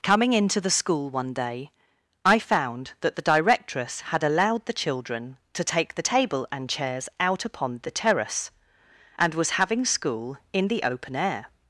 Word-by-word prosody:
Coming 230 +6 +5
into 210 -2 +3
the 190 -1 -1
school 155 -7 +2
one 130 -1 -4
day, 125 +2 -6 0.6
I 225 - +8
found 130 - -1
that - - 0
the - - -6
directress 155 - +2
had 160 -1 -2
allowed 195 +9 +2
the 235 - -4
children 125 - -4 0.2
to 175 - -2
take 165 -1 0
the 165 - -4
table 240 - +1
and 130 -2 -7
chairs 130 -2 -3
out 185 +3 +1
upon 130 - -5
the - - -7
terrace, - - 0 0.7
and 170 -1 +3
was 165 0 0
having 225 +7 +2
school 120 - -1
in 190 0 +1
the 225 0 -2
open 125 0 -4
air. - - -2
155 Hz, 170 wpm, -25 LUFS, 130-195 Hz, 0.7 s, I